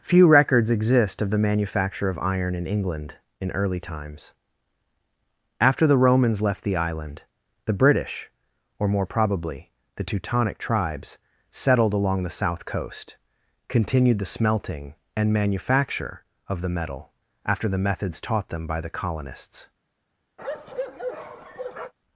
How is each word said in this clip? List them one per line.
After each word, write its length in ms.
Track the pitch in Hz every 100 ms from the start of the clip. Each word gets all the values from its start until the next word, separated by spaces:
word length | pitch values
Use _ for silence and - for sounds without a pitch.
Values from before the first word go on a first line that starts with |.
Few 260 | - 180 175
records 440 | 151 143 123 110
exist 500 | 113 110 127 104 -
of 80 | 101
the 80 | 104
manufacture 720 | 107 107 101 104 95 - 98
of 80 | 90
iron 380 | 92 95 90
in 100 | 90
England 500 | 85 104 95 78 73 - _ _
in 120 | 92
early 280 | 90 98 90
times. 520 | - 78 73 73 - _ _ _ _ _ _ _ _ _ _ _ _ _
After 240 | 123 -
the 120 | 156 135
Romans 440 | 127 131 123 104
left 220 | 104 101
the 120 | 107
island, 460 | 90 85 80 76 73 _ _ _ _
the 140 | - 98
British, 500 | 139 110 65 - - _ _ _ _ _
or 80 | 101
more 180 | 101
probably 680 | 92 113 107 95 82 69 - _ _ -
the 60 |
Teutonic 540 | 95 98 - 120 113 -
tribes 600 | - 113 85 78 - - _ _ _
settled 420 | - 139 123 110
along 300 | 101 101 95
the 120 | 90
south 300 | - 92 85
coast, 500 | - 87 62 - - - _ _ _ _ -
continued 500 | 120 104 131 127 107
the 80 |
smelting 680 | 98 - 110 110 - 76 71 - _
and 160 | - 107
manufacture 920 | 107 101 98 - 131 135 - 62 - _ _ -
of 140 | 92
the 60 | 90
metal 420 | 87 80 67 - _ _ _
after 240 | - 101 107
the 80 | 95
methods 420 | 98 95 98 -
taught 300 | - 113 -
them 160 | 85
by 160 | 80 80
the 80 | 80
colonists. 800 | - 90 80 69 - - - - _ _ _ _ _ _ - - 605 - 466 523 - 494 - - - - - 494 - 494 _ _